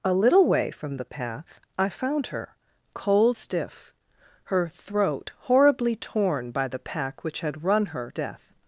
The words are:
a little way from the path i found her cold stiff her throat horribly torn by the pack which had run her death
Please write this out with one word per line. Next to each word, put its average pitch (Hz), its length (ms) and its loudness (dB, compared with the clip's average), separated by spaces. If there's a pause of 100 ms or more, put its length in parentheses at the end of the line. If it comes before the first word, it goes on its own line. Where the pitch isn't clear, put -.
a 185 120 2
little 269 320 6
way 139 240 2
from 139 260 -8
the 131 80 -6
path 123 540 -8 (180)
i 190 100 0
found 277 400 -4
her - 280 -8 (400)
cold 214 420 2
stiff - 580 -6 (520)
her 180 240 0
throat 202 680 -4
horribly 254 600 4
torn 147 560 -2
by 135 160 -2
the 123 100 -6
pack - 460 -6
which 160 160 -6
had 151 240 -6
run 202 220 2
her 131 260 -8
death 113 400 -8 (160)